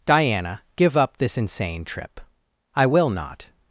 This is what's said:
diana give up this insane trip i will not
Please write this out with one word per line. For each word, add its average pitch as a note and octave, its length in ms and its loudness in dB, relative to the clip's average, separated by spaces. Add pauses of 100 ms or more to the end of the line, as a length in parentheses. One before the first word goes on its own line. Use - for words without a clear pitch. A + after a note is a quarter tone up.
diana G#2+ 560 2 (140)
give E3 200 4
up C#3 200 2
this B2+ 200 -2
insane F2 480 -4
trip - 340 -12 (560)
i C3+ 120 4
will D3+ 240 2
not D#2+ 400 -8 (200)